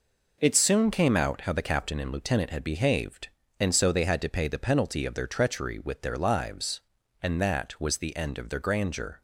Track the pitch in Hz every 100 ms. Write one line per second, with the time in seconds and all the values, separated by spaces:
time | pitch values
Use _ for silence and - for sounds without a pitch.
0 | _ _ _ _ 147 - - 202 220 -
1 | 156 98 69 62 - 82 - 76 - 73
2 | 67 71 - 120 85 76 67 78 135 92
3 | 52 - - _ _ _ 98 - 95 87
4 | 82 80 80 - 78 76 - 143 92 80
5 | 65 67 62 - 123 - 65 55 71 67
6 | 67 62 92 113 82 95 - - _ _
7 | _ _ 92 85 98 73 - - 76 -
8 | 80 - 78 65 57 71 98 104 95 -
9 | 53 -